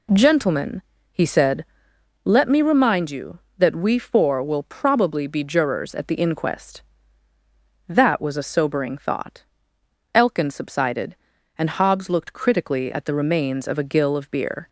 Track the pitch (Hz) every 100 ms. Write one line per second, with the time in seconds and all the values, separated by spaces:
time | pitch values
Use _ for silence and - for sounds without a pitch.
0 | - 196 277 311 196 147 147 190 _ _
1 | _ - 165 - 135 135 - _ _ _
2 | _ _ - 226 294 294 302 285 254 185
3 | 160 139 73 175 _ - 175 160 196 240
4 | - 226 147 135 143 147 - - 277 269
5 | 180 151 143 151 143 165 147 101 73 -
6 | - 165 170 160 - - - - _ _
7 | _ _ _ _ _ _ _ _ - 175
8 | 247 147 151 143 - - 151 143 131 131
9 | - 127 - - _ _ _ _ _ _
10 | _ 220 240 - 147 - - - 127 120
11 | - - _ _ _ - 160 - 196 190
12 | 185 175 - - - 214 - 135 131 -
13 | - 147 147 170 135 131 - 151 139 156
14 | 143 143 139 143 - - 170